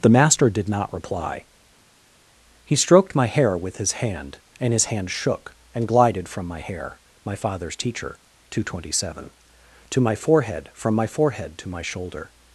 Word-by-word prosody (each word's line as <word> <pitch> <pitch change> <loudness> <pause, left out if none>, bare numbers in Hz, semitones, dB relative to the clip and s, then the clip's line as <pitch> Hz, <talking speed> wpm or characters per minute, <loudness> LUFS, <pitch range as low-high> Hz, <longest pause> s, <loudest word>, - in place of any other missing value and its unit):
The 120 - +7
master 140 +3 +8
did 105 -1 -3
not 100 -2 -3
reply; - - -7 1.2
he 150 - 0
stroked 180 +7 +7
my 130 -5 +3
hair 120 -5 +3
with 95 +1 -7
his 105 +2 -1
hand, 75 - -6 0.2
and 120 -2 0
his 115 - +5
hand 100 -5 -5
shook, - - -3 0.2
and 115 -1 -2
glided 115 -7 +4
from 95 -4 -8
my 85 -2 -10
hair - - -10 0.2
MY 100 -1 -6
FATHER'S 95 -6 -5
TEACHER 120 -2 -6 0.3
two - - -3
hundred - - -8
twenty - - -1
seven - - -10 0.6
to 130 - +2
my 110 -3 +2
forehead, 150 -3 +1
from 110 -1 -1
my 110 0 +2
forehead 125 - -2
to 95 - -11
my 85 -1 -9
shoulder. 90 -3 -8
110 Hz, 175 wpm, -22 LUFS, 95-125 Hz, 1.2 s, master